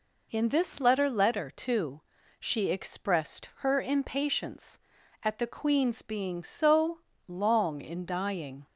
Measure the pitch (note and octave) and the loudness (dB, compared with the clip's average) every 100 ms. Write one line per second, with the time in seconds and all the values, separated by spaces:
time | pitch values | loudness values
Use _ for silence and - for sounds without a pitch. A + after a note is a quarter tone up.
0 | _ _ _ A3+ A3+ C#4+ F4+ - B3+ B3+ | _ _ _ 0 2 2 0 2 4 4
1 | C#4+ A3+ G3+ A3 C#3 - - A#3 D3+ C#3+ | 2 4 2 2 -6 -8 -2 0 0 -6
2 | _ _ _ _ - A3+ F#3+ F#3+ - - | _ _ _ _ -4 0 0 -2 -4 -8
3 | - F3 D3+ - - - C4+ C#4 G3 C#4+ | 2 2 2 -10 -12 -4 0 0 2 0
4 | C4 C4+ C#4+ - C3+ - - - _ _ | 0 -2 0 -2 -4 -10 -16 -20 _ _
5 | _ _ G#3+ - A#3+ - D4 C#4+ B3+ A3+ | _ _ -4 -2 -6 -2 0 2 2 -2
6 | - G#3+ F#3+ F3 - - D4+ D#4 D#4+ E4 | -8 -4 -4 -4 -8 2 4 6 4 -4
7 | _ _ - F3+ G#3 A#3 F3+ D3 - E3+ | _ _ -12 -2 2 4 2 -2 -6 -6
8 | F3 F3+ G3+ F#3+ C#3+ C3+ C#3+ | -4 -4 -2 -4 -6 -10 -16